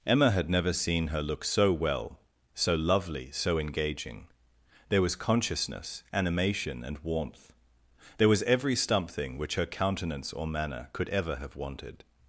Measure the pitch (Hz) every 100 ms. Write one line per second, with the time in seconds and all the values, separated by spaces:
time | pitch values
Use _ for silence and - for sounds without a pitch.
0 | - 131 135 95 78 90 87 85 - 85
1 | 78 78 76 76 - - 101 80 78 67
2 | 57 - _ _ _ - - 82 82 95
3 | 90 71 65 - 92 82 76 73 78 73
4 | - 53 - _ _ _ _ _ _ 98
5 | 90 - - 113 - 82 - 50 - -
6 | _ 98 90 87 95 101 - 64 60 73
7 | 80 80 73 - - _ _ _ _ _
8 | - - 107 104 104 127 139 120 - 107
9 | 82 - 69 65 76 - 85 - 98 95
10 | 85 71 65 - 80 78 76 62 - -
11 | 90 98 82 65 69 69 69 67 60 -
12 | - _